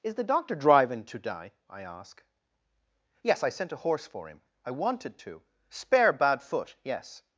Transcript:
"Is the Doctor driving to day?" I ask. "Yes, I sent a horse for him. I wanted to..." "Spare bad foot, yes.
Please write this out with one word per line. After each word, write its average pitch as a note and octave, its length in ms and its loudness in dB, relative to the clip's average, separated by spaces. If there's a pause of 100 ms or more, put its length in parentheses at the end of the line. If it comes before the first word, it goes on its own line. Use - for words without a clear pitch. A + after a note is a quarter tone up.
"Is A3 120 -6
the - 80 -4
Doctor C4+ 320 0
driving C3+ 500 4
to A2 140 -12
day?" F2+ 320 -10 (180)
I G2 140 -14
ask. F2+ 400 -16 (960)
"Yes, A3 220 0
I C#3 60 0
sent F3 220 -6
a D3+ 60 -10
horse D#3+ 300 -4
for F2 200 -14
him. D2+ 140 -20 (240)
I B2 60 -8
wanted E3+ 480 -6
to..." D#2+ 240 -16 (260)
"Spare A#3 440 2
bad C#3 280 2
foot, - 440 -6
yes. - 380 -8 (140)